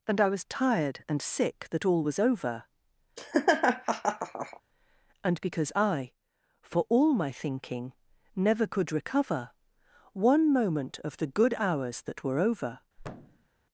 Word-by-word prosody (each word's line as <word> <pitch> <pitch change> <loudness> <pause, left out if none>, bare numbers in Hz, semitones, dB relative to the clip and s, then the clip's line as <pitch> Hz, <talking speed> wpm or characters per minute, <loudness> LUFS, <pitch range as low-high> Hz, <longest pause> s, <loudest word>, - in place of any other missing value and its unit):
And 215 -1 +1
I 205 -2 +6
was 195 -2 -3
tired 235 - 0
and 150 -2 -2
sick - - -2
that 160 - -3
all 175 -4 +3
was 150 +2 -2
over, 195 - +1 2.6
And 175 -3 0
because 160 -5 -2
I, 185 -11 +1 0.5
For 170 -1 0
all 280 +6 +6
my 140 - -1
thinking, 130 -2 -7 0.4
never 220 +4 +2
could 190 -5 -2
recover 270 - -1 0.6
One 275 +10 +5
moment 170 - 0
of 150 -3 -7
the 160 - -3
good 230 - +3
hours 145 - -2
that - - -10
were 135 +2 -1
over. 185 - -1
180 Hz, 125 wpm, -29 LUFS, 145-225 Hz, 2.6 s, I